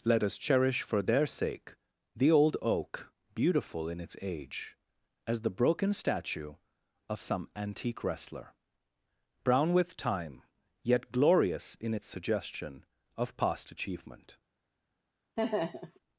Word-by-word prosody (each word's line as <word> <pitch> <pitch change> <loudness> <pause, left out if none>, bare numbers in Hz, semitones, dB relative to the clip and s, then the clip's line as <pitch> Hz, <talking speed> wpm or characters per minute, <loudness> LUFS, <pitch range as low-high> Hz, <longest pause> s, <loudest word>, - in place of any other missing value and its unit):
Let 115 -1 +4
us 100 - +1
cherish 130 -2 +3
for 105 -3 0
their 130 +9 +4
sake - - -2 0.4
the 145 +5 +5
old 150 0 +7
oak, - - -2 0.2
beautiful 80 0 0
in 85 +1 -6
its 85 - -8
age 80 -9 -7 0.5
as 115 -1 -1
the 115 - +1
broken 165 - +2
statue 75 - -2 0.6
of - - -3
some - - -2
antique 105 +3 -5
wrestler, - - -4 0.9
brown 140 +7 +4
with 180 0 +2
time, 85 - -3 0.4
yet 125 -2 +2
glorious 145 +9 +4
in 115 0 -2
its 105 -2 -5
suggestion 70 -3 -4 0.3
of - - -4
past - - -1
achievement. - - -9
115 Hz, 120 wpm, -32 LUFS, 95-145 Hz, 0.9 s, old